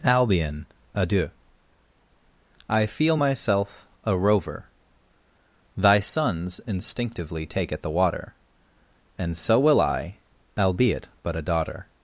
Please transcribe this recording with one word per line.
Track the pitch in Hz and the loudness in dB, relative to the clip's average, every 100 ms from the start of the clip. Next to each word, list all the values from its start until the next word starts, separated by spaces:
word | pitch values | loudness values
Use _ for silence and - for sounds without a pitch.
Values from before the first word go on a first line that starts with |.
Albion, | 147 127 123 90 78 73 76 _ _ | 2 2 4 2 0 -6 -12 _ _
adieu! | 101 87 98 76 _ _ _ _ _ _ _ _ _ _ _ _ _ - | -4 0 0 0 _ _ _ _ _ _ _ _ _ _ _ _ _ -2
I | 110 107 | 0 0
feel | - 156 156 | 0 0 2
myself | 143 131 - 101 101 - - _ - | 0 0 0 0 -2 -10 -20 _ -2
a | 92 | 2
rover. | 98 107 82 76 - _ _ _ _ _ _ _ _ _ _ - | 4 2 0 -12 -16 _ _ _ _ _ _ _ _ _ _ 2
Thy | 98 104 | 4 4
sons | - 160 147 82 90 - - | 2 0 0 -2 -6 -8 -6
instinctively | 95 - - 120 107 80 80 78 | -2 -2 -2 -6 -6 -6 -6 -4
take | 98 82 | -4 -2
at | 85 | -4
the | 80 | -2
water, | 82 92 - - _ _ _ _ _ _ _ _ - | 0 0 0 -12 _ _ _ _ _ _ _ _ -6
And | 87 82 | -4 -2
so | - 117 | 2 4
will | 147 131 | 4 4
I, | 73 67 78 - _ _ _ - | 2 -2 -6 -14 _ _ _ -2
albeit | 95 92 123 71 - _ | 0 2 0 0 -6 _
but | 87 82 | -6 -4
a | |
daughter." | 78 82 80 71 - _ | -2 -2 -2 -8 -16 _